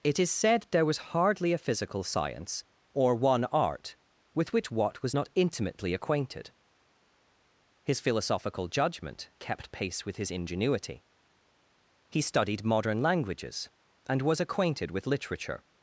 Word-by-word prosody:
It 145 +2 +2
is 180 -2 +4
said 220 +3 +4
there 165 -3 +5
was 155 -1 -1
hardly 175 0 +4
a 170 - +1
physical 100 -6 -2
science - - -3 0.3
or 130 -2 +5
one 125 0 +4
art - - 0 0.4
with 165 +1 0
which 230 - +1
Watt 110 0 0
was 130 +1 -1
not 145 0 0
intimately 110 - 0
acquainted. 140 - -2 1.3
His - - +1
philosophical 90 -2 0
judgment - - -2
kept - - -7
pace 95 -2 -4
with 100 -2 -7
his 100 -4 -3
ingenuity. 90 +9 -2 1.1
He 155 - +1
studied 105 -6 +1
modern 110 0 +2
languages, 165 -1 0 0.4
and 130 0 +1
was 160 +4 +3
acquainted 175 - 0
with 95 +2 -5
literature. 140 +1 -3
135 Hz, 135 wpm, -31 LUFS, 105-165 Hz, 1.3 s, there